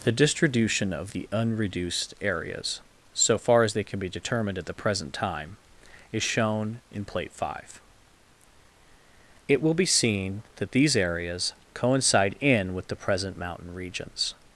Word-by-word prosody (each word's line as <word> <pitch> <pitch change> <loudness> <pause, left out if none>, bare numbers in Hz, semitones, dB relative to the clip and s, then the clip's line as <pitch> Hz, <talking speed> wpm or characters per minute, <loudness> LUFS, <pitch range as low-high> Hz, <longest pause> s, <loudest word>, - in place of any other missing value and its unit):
The 120 - +3
distribution 115 - +3
of 100 - -8
the - - -8
unreduced 105 -5 -2
areas, - - -3 0.3
so - - +5
far 120 -1 +5
as 110 -2 +2
they 105 - -1
can 100 - -8
be 95 -2 -5
determined 100 +3 -3
at 90 - -7
the - - -8
present - - -2
time, 75 +7 -5 0.5
is 110 0 -2
shown 110 -1 0
in 105 0 -8
plate - - -6
five. - - -8 1.7
It 140 - +4
will 160 +1 +3
be 185 +2 +3
seen 100 - +3 0.2
that - - -6
these 140 +2 +5
areas 85 -1 0 0.2
coincide 125 -6 +4
in 115 -10 +4
with 90 -1 -8
the - - -6
present 95 -2 -2
mountain 85 0 -10
regions. 90 -1 -4
105 Hz, 150 wpm, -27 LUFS, 90-120 Hz, 1.7 s, so